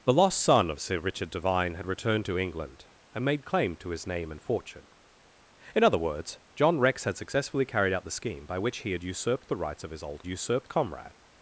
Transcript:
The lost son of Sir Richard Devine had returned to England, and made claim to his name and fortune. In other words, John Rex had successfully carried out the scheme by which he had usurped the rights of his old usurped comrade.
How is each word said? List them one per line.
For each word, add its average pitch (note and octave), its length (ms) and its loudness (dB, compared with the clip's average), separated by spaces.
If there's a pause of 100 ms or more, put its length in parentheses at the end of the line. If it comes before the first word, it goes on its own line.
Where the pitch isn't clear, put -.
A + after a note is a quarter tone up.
The B2+ 100 4
lost F3+ 280 4
son G#2+ 300 6
of D2 100 -6
Sir F#2 180 -2
Richard F2+ 300 -2
Devine F2+ 460 0
had F2 100 -10
returned G#2+ 400 0
to F2+ 140 0
England, D#2+ 460 -6 (280)
and A#2+ 100 -4
made C#3 220 0
claim A#2+ 300 0
to - 140 -10
his E2 180 -6
name E2+ 240 -4
and D2+ 100 -10
fortune. - 460 -4 (880)
In A3 80 6
other C#3+ 160 6
words, D#2+ 400 -4 (160)
John D#3 240 4
Rex B2+ 240 4
had G2 140 -2
successfully C3+ 480 -2
carried G2 280 2
out F#2 100 -2
the E2+ 140 -8
scheme D2+ 300 -6
by F2+ 100 -4
which A2+ 200 -2
he G2+ 160 -4
had F2 100 -4
usurped F#2 440 -2
the C#3+ 80 -2
rights E2 280 -4
of D#2+ 80 -10
his D#2 100 -10
old D2+ 240 -10
usurped F#2+ 440 -2
comrade. F#2 460 -4 (300)